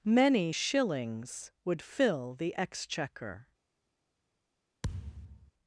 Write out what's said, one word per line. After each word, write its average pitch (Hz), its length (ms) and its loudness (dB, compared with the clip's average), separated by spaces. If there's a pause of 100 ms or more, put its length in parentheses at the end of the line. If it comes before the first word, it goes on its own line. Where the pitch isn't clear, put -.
Many 226 480 6
shillings 131 1000 -2 (140)
would 170 180 0
fill 139 540 0
the 165 220 -4
exchequer. 127 920 -6 (2250)